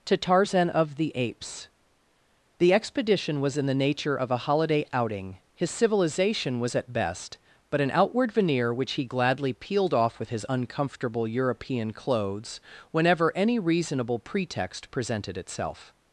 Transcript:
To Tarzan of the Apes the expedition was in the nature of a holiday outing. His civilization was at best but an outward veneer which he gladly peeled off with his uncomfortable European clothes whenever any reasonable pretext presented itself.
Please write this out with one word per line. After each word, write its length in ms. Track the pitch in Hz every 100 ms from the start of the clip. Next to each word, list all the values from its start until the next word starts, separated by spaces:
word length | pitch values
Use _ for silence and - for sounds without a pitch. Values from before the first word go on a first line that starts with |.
To 120 | - 196
Tarzan 540 | - 185 202 185 175
of 240 | 160 160
the 160 | 139 156
Apes 540 | - 117 - - - - _ _ _ _ _ _ _ _ _
the 160 | 175
expedition 680 | 196 - - 220 185 - 147
was 160 | 139
in 120 | 139 139
the 140 | 135
nature 340 | 139 147 151
of 160 | 131 123
a 180 | 123 -
holiday 360 | 147 160 151 -
outing. 460 | 127 117 101 95 92 _
His 140 | _ 175
civilization 880 | - 226 208 170 160 196 220 143 123
was 160 | 120
at 160 | 131 -
best 460 | 117 87 90 - - _ _ _
but 120 | -
an 100 | 135
outward 400 | 165 196 240 254
veneer 420 | 226 185 131 120
which 200 | 120 135
he 120 | -
gladly 480 | 123 127 123 135 139
peeled 400 | 123 - 196 185
off 240 | 135 113 -
with 120 | 113
his 140 | 113 -
uncomfortable 800 | 127 123 - 143 - 123 117 113
European 680 | 117 131 113 - 127 110
clothes 680 | 104 - 120 101 101 110 - - - -
whenever 440 | 160 170 175 165 -
any 220 | 214 240
reasonable 640 | 165 170 160 139 117 120
pretext 680 | - 202 175 117 95 - -
presented 440 | - 117 110 101 90
itself. 560 | - - 85 73 - _ _